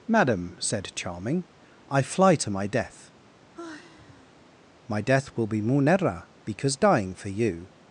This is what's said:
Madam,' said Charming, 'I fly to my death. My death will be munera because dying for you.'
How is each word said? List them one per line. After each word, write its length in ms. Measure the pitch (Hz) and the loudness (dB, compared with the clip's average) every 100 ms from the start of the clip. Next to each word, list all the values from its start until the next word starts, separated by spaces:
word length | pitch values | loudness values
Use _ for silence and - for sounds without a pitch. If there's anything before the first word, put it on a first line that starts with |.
| - | 2
Madam,' 500 | 220 147 98 87 90 | 4 4 2 -4 -6
said 320 | - - - | -6 -4 -6
Charming, 500 | - - 87 101 175 170 _ _ - - | -8 -8 -6 -4 -4 -4 _ _ -20 -2
'I 140 | 139 | 0
fly 340 | 131 - 190 156 | 0 4 4 4
to 120 | - | 0
my 160 | 98 | -4
death. 460 | 101 117 92 - - - - _ - - 339 302 311 - - - - - - _ _ _ - | -2 -2 -4 -10 -20 -20 -20 _ -20 -18 -16 -16 -20 -20 -20 -20 -20 -20 -20 _ _ _ -6
My 140 | 107 | -4
death 360 | 110 135 - - | 2 0 0 -4
will 120 | 107 | -2
be 140 | 110 | -2
munera 680 | 107 143 139 190 156 87 - - | 0 2 4 2 0 -4 -14 -16
because 320 | - 104 139 135 | -12 -4 -4 2
dying 380 | 214 151 92 | 4 4 0
for 160 | 92 101 | -8 -10
you.' 420 | 98 113 85 92 _ - | -2 -2 -2 -12 _ -20